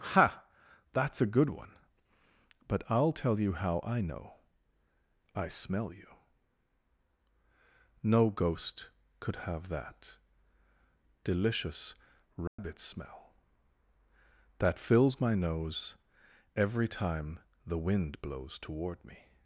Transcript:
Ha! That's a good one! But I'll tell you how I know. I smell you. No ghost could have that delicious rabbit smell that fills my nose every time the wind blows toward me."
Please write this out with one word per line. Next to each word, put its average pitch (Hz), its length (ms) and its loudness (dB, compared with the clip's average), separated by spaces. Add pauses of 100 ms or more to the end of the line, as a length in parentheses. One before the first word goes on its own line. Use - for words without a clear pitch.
Ha! - 420 4 (480)
That's 139 300 0
a 107 120 2
good 143 180 4
one! - 260 -14 (880)
But - 220 0
I'll 131 220 4
tell 113 280 0
you 101 140 2
how 87 300 0
I 120 180 -2
know. 78 320 -6 (1000)
I 90 120 -2
smell 95 460 -2
you. - 160 -20 (1900)
No 113 280 6
ghost - 600 -2 (300)
could - 280 -6
have 87 220 -6
that - 480 -10 (1040)
delicious 92 680 0 (420)
rabbit 85 440 -8
smell - 540 -12 (1200)
that 90 220 2
fills 127 420 6
my 117 140 2
nose 80 600 -2 (600)
every 113 320 0
time 80 520 -4 (260)
the 85 120 -4
wind 85 460 0
blows 67 340 -10
toward 82 480 -8
me." - 200 -20 (200)